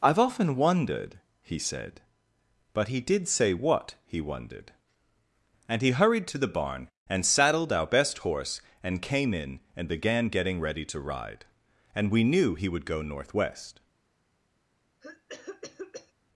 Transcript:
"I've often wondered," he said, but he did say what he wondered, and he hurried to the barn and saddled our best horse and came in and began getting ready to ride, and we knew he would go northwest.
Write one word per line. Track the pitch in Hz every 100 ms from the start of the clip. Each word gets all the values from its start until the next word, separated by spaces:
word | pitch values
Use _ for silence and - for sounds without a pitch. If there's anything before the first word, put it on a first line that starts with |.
"I've | 135 160
often | 247 - 180
wondered," | 131 156 180 123 60 50 - _ _
he | - 78
said, | - 67 53 - _ _ _ _ _ _ _
but | 107 104
he | 131
did | 120 202 175
say | - 110
what | 87 143 147 - -
he | _ 85
wondered, | 73 65 57 50 - _ _ _ _ _ _ _ _ _ -
and | 113
he | 131
hurried | 123 214 226 175
to | 147
the | 127
barn | 82 69 67 64 _ -
and | 95
saddled | 87 - 143 160 160
our | 90
best | 78 123 143 -
horse | 92 73 67 - - _
and | 92 90
came | - 139 135
in | 90 69 67 _
and | - 85
began | 82 107 117 117
getting | 95 90 90
ready | 78 76
to | 76 78
ride, | 69 67 53 52 - _ _ _ _
and | 104 104
we | 113
knew | 113 175 139
he | 78 95
would | 85
go | - 80
northwest. | 76 71 69 101 87 - - - _ _ _ _ _ _ _ _ _ _ _ _ - 311 _ - - 392 - - 381 - _ _ _